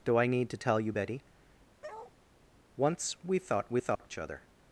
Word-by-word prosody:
"Do 120 -1 +5
I 120 +1 +7
need 125 -1 +2
to - - -6
tell 110 -3 +3
you, 110 0 -1
Betty? 110 +5 -2 1.5
Once 155 +5 +2
we 185 +1 +2
thought 185 -7 -1
we 120 +1 +3
thought 125 - 0
each - - -11
other. - - -8
125 Hz, 180 wpm, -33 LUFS, 110-140 Hz, 1.5 s, I